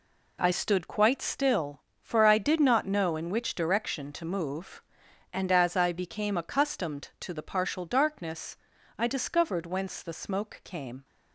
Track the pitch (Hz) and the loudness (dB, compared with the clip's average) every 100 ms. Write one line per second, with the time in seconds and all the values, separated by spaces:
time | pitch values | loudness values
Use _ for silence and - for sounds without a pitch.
0 | _ _ _ - 180 175 - 190 - - | _ _ _ 0 0 0 0 0 0 2
1 | 214 269 - - 269 208 147 147 _ _ | 4 2 -6 0 2 2 -2 -8 _ _
2 | _ 233 214 214 202 311 277 226 - 202 | _ 4 6 6 4 4 6 4 2 0
3 | 185 156 170 208 - - 165 202 - - | 2 0 -2 -4 -4 -2 0 0 -2 -8
4 | 139 147 165 190 147 147 190 - _ _ | -8 -8 -4 -2 -2 -4 -8 -18 _ _
5 | - - _ 196 190 185 175 185 180 170 | -20 -20 _ -4 2 4 4 2 0 0
6 | 180 - 208 190 - 269 294 - 165 143 | -6 -4 -2 -2 -2 0 0 0 -4 -4
7 | - _ - 151 - 190 180 - 170 247 | -10 _ -8 -8 -4 -2 -2 -4 -2 2
8 | 302 302 165 165 - - _ _ _ - | 2 0 -8 -8 -12 -16 _ _ _ -4
9 | 233 269 - 339 339 180 165 185 190 - | -2 -2 0 2 2 0 -2 -4 -4 -6
10 | - - - 196 220 - - 170 131 131 | -10 -8 -2 -2 -2 -12 -10 -8 -8 -10
11 | - _ _ | -14 _ _